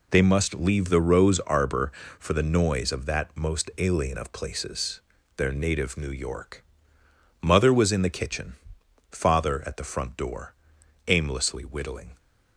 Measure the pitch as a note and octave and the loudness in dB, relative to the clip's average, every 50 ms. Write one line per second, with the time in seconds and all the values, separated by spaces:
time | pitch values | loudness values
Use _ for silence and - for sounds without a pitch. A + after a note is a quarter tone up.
0 | _ _ - F#2 F#2 F#2+ F#2+ G2 G2 - - - E2 F#2 G2+ G2+ F#2 F2+ F2+ E2+ | _ _ 4 6 6 6 6 4 2 -2 -4 -2 0 0 2 0 0 2 2 2
1 | E2 E2+ F2 F2+ F#2+ G2+ F#2+ E2 - - D#2 C#2+ C#2 C2 C2 B1 C2+ C2+ - - | 4 6 6 6 6 6 4 2 0 0 0 0 0 0 -2 -4 -4 -4 -6 -16
2 | - - - _ - - D#2+ D2+ D2+ D#2 D#2+ F2 E2+ D#2+ C#2+ B1+ A#1+ - - C2+ | -18 -20 -20 _ -8 -4 -4 -2 0 2 2 2 2 2 0 -2 -4 -4 -6 -6
3 | C2+ D2+ D2+ D2+ D2 - _ - D#2+ D#2 D#2 D#2 - - - - F#2 F#2 F2+ D#2+ | -6 -4 -4 -4 -4 -6 _ -4 -4 -2 -2 -4 -6 -8 -4 -2 0 0 0 0
4 | C#2 C2 C2 - - - - - D#2+ D#2 - - - - - - - - - - | -2 -4 -6 -8 -10 -12 -10 -10 -10 -8 -8 -8 -10 -8 -8 -8 -8 -8 -8 -14
5 | _ _ _ _ _ _ _ - D2 C2+ C#2 C#2 D#2 E2 D#2+ D2 C2+ C2 - D2 | _ _ _ _ _ _ _ -4 -4 -2 -2 -2 -2 0 0 -2 -2 -6 -6 -10
6 | D2 C#2 C2+ C2 B1+ B1+ - G1+ - _ - - _ _ _ _ _ _ _ _ | -8 -8 -8 -8 -8 -8 -10 -10 -12 _ -20 -20 _ _ _ _ _ _ _ _
7 | _ _ _ _ _ _ _ _ - D#2+ F2 G2 A#2 C3 B2+ B2 A2 F#2+ G#2 F#2+ | _ _ _ _ _ _ _ _ 2 6 6 8 8 8 6 6 4 4 2 2
8 | F#2 F2+ - - - - - - - - - _ _ - - _ _ _ _ _ | 0 0 -2 -4 -8 -6 -6 -10 -10 -14 -16 _ _ -20 -20 _ _ _ _ _
9 | _ _ - - - F2+ D#2+ D#2+ D#2 - C#2 C2 C2 - - - D#2 - - - | _ _ -12 0 2 2 2 4 2 0 -4 -4 -6 -8 -10 -10 -12 -8 -6 -6
10 | C2 B1+ C2+ - C2+ B1 A#1+ A1+ - - _ _ _ _ _ _ _ _ _ _ | -6 -6 -6 -6 -6 -6 -6 -10 -12 -16 _ _ _ _ _ _ _ _ _ _
11 | _ - F#2 E2+ D#2 C#2+ C2 C2 - - - C2 B1+ B1+ C2+ D2 C#2 C2 B1 - | _ 2 2 2 2 0 -4 -2 -4 -4 -4 -8 -14 -10 -8 -8 -8 -8 -10 -12
12 | - - - _ _ _ _ _ _ _ _ | -16 -20 -20 _ _ _ _ _ _ _ _